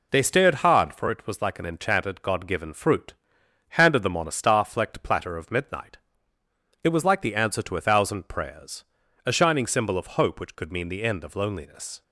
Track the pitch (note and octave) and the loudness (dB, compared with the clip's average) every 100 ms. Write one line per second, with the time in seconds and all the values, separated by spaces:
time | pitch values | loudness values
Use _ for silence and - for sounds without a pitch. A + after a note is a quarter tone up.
0 | _ C#3 C3+ F#3 F#3 C#3+ F3 C#3 D#2+ - | _ 0 2 4 4 4 4 6 4 -2
1 | A2+ A2 - G2+ G2+ - E2+ E2 - G2 | -6 -4 -8 -4 -4 -4 -10 -6 -2 0
2 | G2 F#2 - F#2 F#2+ F2 D#2 D2+ D#3+ A#2+ | -2 -6 -4 -4 -2 -6 -6 -4 0 0
3 | - _ _ _ _ _ _ - E3 C#3 | -2 _ _ _ _ _ _ 4 4 4
4 | G2 E2+ D#2 - A#2 G#2+ G#2 - G#2+ - | 0 -4 -6 -2 2 2 2 -4 -4 -6
5 | - F#2 F2+ E2 E2 A#2 C#3 C#2 - - | -4 -4 -4 -10 -4 -6 -4 -12 -14 -20
6 | _ _ _ _ _ _ _ _ E3 E3 | _ _ _ _ _ _ _ _ 0 2
7 | E3+ F#3+ B2 G#2 A2 A#2 - E2+ G#2+ G#2 | 2 0 0 0 0 -2 -4 -4 2 4
8 | G2 G#2 - - D2 D2 C#2+ - _ _ | 2 -4 -8 -8 -8 -10 -16 -18 _ _
9 | _ _ - B2+ E3+ D3 A#2 C3 G#2+ F#2 | _ _ -4 2 2 2 0 -2 -2 -4
10 | - - A#2+ - F2+ - D#2+ F2 F2 F#2+ | -4 -2 -2 -2 -14 -12 -8 -6 -6 -4
11 | A2+ F#2+ E2+ G2+ G#2 F#2 C#2+ - - - | -4 -4 -8 -6 -4 -6 -12 -16 -16 -16
12 | _ | _